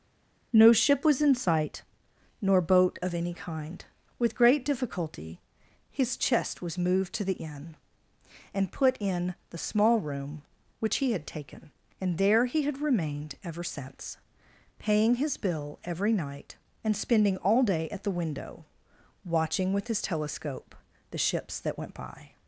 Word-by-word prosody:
No 225 +1 +10
ship 280 +5 +4
was 300 -2 +4
in 290 -2 +6
sight, 165 - 0 0.6
nor 195 -2 +4
boat 180 +1 +3
of 180 -1 -2
any 170 0 -2
kind. 160 0 -8 0.3
With 235 -2 +1
great 250 +2 +5
difficulty 175 - -4 0.5
his 255 -3 0
chest 240 - 0
was 175 0 -5
moved 180 +2 +1
to 230 -3 -2
the 190 -1 0
inn 155 -1 -10 0.8
and 195 -2 -1
put 260 -1 +2
in 180 -3 -2
the 170 - -9
small 215 +6 +3
room 145 -2 -6 0.4
which 220 - 0
he 270 -3 +1
had 175 -9 -3
taken, 145 0 -11 0.3
and 180 -3 -2
there 210 +5 +4
he 295 +5 0
had 285 -1 -3
remained 155 - -1
ever 170 -1 -6
since, 135 -5 -8 0.6
paying 215 +3 +3
his 285 +3 -1
bill 155 -7 -4
every 180 +5 -1
night 145 -10 -4 0.3
and 215 -2 +1
spending 210 -3 +2
all 220 +8 +3
day 165 -8 0
at 205 -1 -8
the 200 - -1
window, 165 -5 -5 0.6
watching 170 +2 0
with 200 +3 -1
his 225 -3 -1
telescope 150 -4 -5 0.4
the - - -6
ships - - -1
that - - -4
went - - -8
by. - - -12
190 Hz, 155 wpm, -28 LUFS, 160-230 Hz, 0.8 s, No